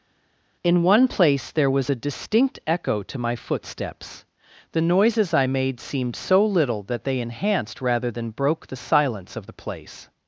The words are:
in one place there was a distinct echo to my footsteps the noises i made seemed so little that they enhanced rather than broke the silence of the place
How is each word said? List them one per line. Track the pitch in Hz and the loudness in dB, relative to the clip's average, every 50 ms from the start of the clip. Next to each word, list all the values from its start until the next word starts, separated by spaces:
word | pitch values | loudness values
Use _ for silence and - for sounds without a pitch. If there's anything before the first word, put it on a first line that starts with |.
| _ _ _ _ _ _ _ _ _ _ _ _ | _ _ _ _ _ _ _ _ _ _ _ _
in | - 175 175 175 | 0 2 4 4
one | 170 180 202 233 262 | 4 4 6 6 4
place | 247 - - 185 151 139 135 - - | 2 4 4 4 4 4 0 -2 -4
there | - 160 143 135 | 0 0 2 2
was | 135 139 131 | 2 0 0
a | - 139 | 0 -2
distinct | 113 - 147 - - - - - 226 269 262 _ - _ | -2 -2 -6 -6 -6 -6 0 2 2 2 2 _ -6 _
echo | - 165 180 - 143 113 104 | -2 -2 -2 0 -2 -2 -2
to | 95 - - 123 | -4 -6 -6 -4
my | 120 120 120 | -2 -2 -4
footsteps | 120 - - 147 - - - - - 107 85 - _ - - - - _ _ _ _ _ _ - - - _ | -4 -4 -4 -4 -4 -4 -10 -8 -8 -8 -8 -8 _ -16 -16 -16 -20 _ _ _ _ _ _ -20 -20 -20 _
the | _ 165 | _ 0
noises | 165 170 175 185 208 233 220 233 208 170 - | 0 2 4 4 4 4 2 2 0 2 2
i | 143 131 | 2 2
made | 127 135 135 131 135 127 117 | 2 0 0 0 -2 -4 -6
seemed | - - - 135 127 123 117 | -10 -6 -4 -2 -2 -2 -4
so | - - - 190 190 214 | -6 -2 2 4 4 4
little | 214 196 180 147 123 113 104 98 | 4 2 2 2 2 0 -4 -4
that | 104 123 117 _ | -4 -6 -4 _
they | 139 135 127 | -2 -2 -2
enhanced | 120 117 117 - 165 208 208 151 113 110 - - | -4 -6 -6 -4 -2 0 0 0 -2 -6 -8 -4
rather | 131 123 120 120 120 120 | -2 0 0 0 0 -2
than | 110 120 117 113 | -4 -4 -6 -6
broke | 110 - 139 143 165 _ - | -4 0 0 0 0 _ -6
the | - - | -12 -12
silence | - - - 170 151 147 135 113 101 90 - - | -12 -2 2 2 4 4 2 -2 -6 -8 -8 -10
of | 113 101 | -10 -10
the | 101 | -10
place | - - - - 95 82 76 - - - - _ _ _ _ | -18 -10 -6 -6 -6 -6 -8 -14 -18 -20 -20 _ _ _ _